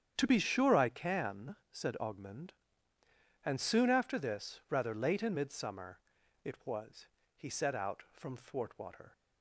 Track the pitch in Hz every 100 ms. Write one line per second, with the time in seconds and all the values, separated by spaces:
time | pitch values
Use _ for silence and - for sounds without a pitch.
0 | _ - 247 240 - - 220 180 123 -
1 | 175 190 113 98 123 208 _ - 143 -
2 | 110 101 98 110 175 _ _ _ _ _
3 | _ _ _ _ - 135 - 220 247 254
4 | - 156 135 104 - - _ 139 117 107
5 | 131 196 226 165 139 - 113 95 90 95
6 | _ _ _ _ - - - 110 113 -
7 | - _ _ _ 147 - 143 127 98 92
8 | - - 143 127 - 135 110 - 95 -
9 | - _ _ _